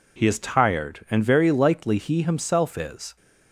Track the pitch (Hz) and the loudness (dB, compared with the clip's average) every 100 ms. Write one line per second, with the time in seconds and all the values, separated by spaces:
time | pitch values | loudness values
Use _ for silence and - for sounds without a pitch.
0 | _ - 110 - - 131 117 82 73 - | _ 0 0 0 -2 2 2 0 -6 -12
1 | - 110 110 139 165 135 143 165 - 104 | -2 0 2 4 4 2 2 0 -2 -2
2 | - 165 165 160 - 170 165 - 76 - | 0 -2 -2 -4 -2 -2 -2 -6 -10 -12
3 | - _ _ _ _ | -18 _ _ _ _